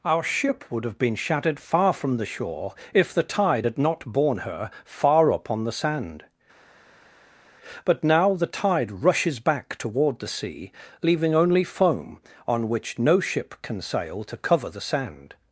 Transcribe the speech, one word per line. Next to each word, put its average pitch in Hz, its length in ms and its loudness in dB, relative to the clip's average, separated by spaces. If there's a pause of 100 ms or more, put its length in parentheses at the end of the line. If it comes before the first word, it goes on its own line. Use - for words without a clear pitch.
Our 165 200 0
ship - 480 -4
would 113 120 -4
have 113 140 -6
been 120 180 2
shattered 151 440 -2
far 180 340 2
from 131 240 -2
the 110 80 -2
shore 95 480 -6 (180)
if - 220 2
the 170 100 2
tide 143 440 0
had 117 120 0
not 151 280 0
borne 127 340 0
her 92 320 -8 (140)
far 151 480 4
up - 180 -2
on 110 140 -2
the 117 80 -2
sand. 113 520 -4 (1600)
But 175 180 2
now 165 300 4
the 170 140 0
tide 156 440 0
rushes 131 480 0
back 139 380 -2
toward 127 420 -2
the 104 80 -10
sea, 85 440 -10 (300)
leaving 160 340 2
only 175 280 4
foam 123 580 0 (260)
on 117 220 0
which - 300 -4
no 151 200 4
ship - 420 -6
can 101 200 -8
sail 90 440 -6
to - 120 -12
cover 123 320 0
the 92 120 -12
sand. 80 540 -6 (160)